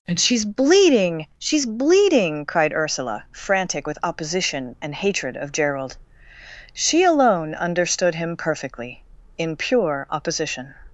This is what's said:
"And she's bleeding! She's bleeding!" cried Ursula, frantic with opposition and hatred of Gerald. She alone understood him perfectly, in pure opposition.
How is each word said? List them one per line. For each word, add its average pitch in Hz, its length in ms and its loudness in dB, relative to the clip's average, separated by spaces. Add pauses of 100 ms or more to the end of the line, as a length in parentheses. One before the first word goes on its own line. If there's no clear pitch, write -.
"And 175 120 -2
she's 233 260 0
bleeding! 240 800 4 (100)
She's 294 280 -2
bleeding!" 240 800 2
cried 156 280 2
Ursula, 131 580 -4
frantic 185 560 -2
with 151 180 -6
opposition 160 800 -4
and 147 140 -8
hatred 151 420 -4
of 143 160 -8
Gerald. 139 440 -2 (760)
She - 300 2
alone 226 520 4
understood 175 600 0
him 170 220 -6
perfectly, 131 640 -6 (360)
in 165 180 -4
pure 156 540 0
opposition. 147 640 -6 (180)